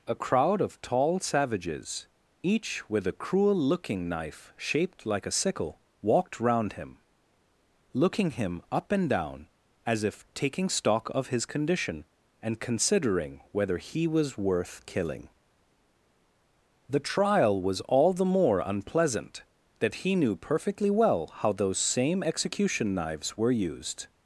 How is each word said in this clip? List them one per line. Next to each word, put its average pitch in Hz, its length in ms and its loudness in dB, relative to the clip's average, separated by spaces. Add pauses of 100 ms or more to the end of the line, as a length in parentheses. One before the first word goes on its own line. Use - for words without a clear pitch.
A 113 80 -2
crowd 165 460 2
of 107 200 -2
tall 147 380 0
savages, 92 880 -4 (340)
each - 480 -2
with 104 160 0
a 92 60 2
cruel 202 420 0
looking 131 560 0
knife 80 480 -8
shaped - 480 -2
like 104 220 0
a 95 100 -2
sickle, 95 420 -2 (220)
walked 139 380 2
round 117 340 2
him, 65 280 -14 (920)
looking 170 380 2
him 90 400 -4
up - 200 -2
and 196 160 2
down, 78 400 -2 (380)
as 113 180 0
if - 300 -2
taking 180 360 -2
stock - 440 2
of 131 140 -2
his 120 180 -2
condition 147 600 -4 (360)
and 113 180 -4
considering 107 840 0 (100)
whether 95 260 0
he 160 300 -4
was 156 320 0
worth 92 480 0
killing. 78 420 -4 (1600)
The 139 100 0
trial 147 640 2
was 95 200 0
all 143 300 4
the 185 140 0
more 185 340 4
unpleasant 104 840 -2 (360)
that 110 220 0
he 190 140 0
knew 131 200 4
perfectly 202 540 -2
well 190 420 2
how 107 220 0
those 95 240 0
same 156 460 0
execution 160 720 0
knives 80 420 -4
were 113 140 2
used. 82 560 -4 (180)